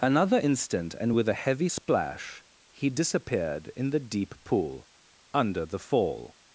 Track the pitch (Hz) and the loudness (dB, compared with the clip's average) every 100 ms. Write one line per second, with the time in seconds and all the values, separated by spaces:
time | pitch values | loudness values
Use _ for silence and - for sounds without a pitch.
0 | 127 143 190 240 143 135 - 95 85 - | 4 4 4 4 4 0 0 -2 -4 -2
1 | 117 117 110 98 - 135 175 - - 113 | 2 2 2 0 0 0 -2 -2 0 0
2 | 73 69 - - _ _ _ - 139 131 | 0 -8 -14 -16 _ _ _ -4 -2 0
3 | 165 165 - 110 80 73 80 - 135 151 | 0 -2 -2 -2 -2 -4 -8 -6 -2 -2
4 | 123 104 98 - - 110 76 65 - _ | -2 -4 -4 -8 0 0 0 -8 -16 _
5 | _ _ _ 143 110 87 80 98 - 131 | _ _ _ 0 0 -2 -4 -6 0 2
6 | 90 58 60 _ _ | 2 -2 -12 _ _